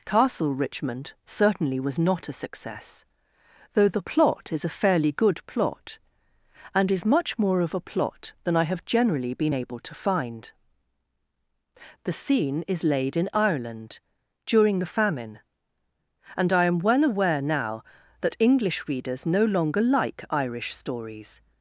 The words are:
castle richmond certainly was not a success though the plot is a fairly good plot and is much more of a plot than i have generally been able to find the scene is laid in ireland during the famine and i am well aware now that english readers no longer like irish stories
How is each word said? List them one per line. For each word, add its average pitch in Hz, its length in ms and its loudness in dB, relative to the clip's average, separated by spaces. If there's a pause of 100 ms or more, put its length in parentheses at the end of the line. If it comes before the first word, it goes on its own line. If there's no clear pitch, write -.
castle 208 480 2
richmond 139 600 -4 (120)
certainly 170 540 0
was 135 200 -2
not 170 280 0
a 147 60 -8
success - 720 -10 (680)
though 202 160 4
the 190 120 -2
plot - 500 0
is 160 140 -4
a - 140 -6
fairly 170 320 2
good 196 340 0
plot - 540 -4 (760)
and 190 180 2
is 185 140 -2
much 262 320 2
more 190 240 2
of 170 120 -2
a 185 60 -4
plot - 540 -4 (100)
than 170 140 2
i 165 60 4
have 170 220 -4
generally 165 480 0
been 151 200 0
able 123 280 -4
to - 140 -14
find 123 580 -4 (1500)
the 185 80 -4
scene 165 560 0
is 180 160 -2
laid 135 320 2
in 175 180 0
ireland 120 680 -2 (460)
during 208 340 4
the 175 140 -4
famine 127 460 -2 (1000)
and 185 160 2
i 175 100 4
am 175 160 2
well 240 240 4
aware 190 380 2
now 123 420 -2 (380)
that - 180 -2
english 240 480 2
readers 127 380 -6
no 185 200 4
longer 185 360 0
like 233 480 0
irish 123 460 -2
stories 110 680 -10 (200)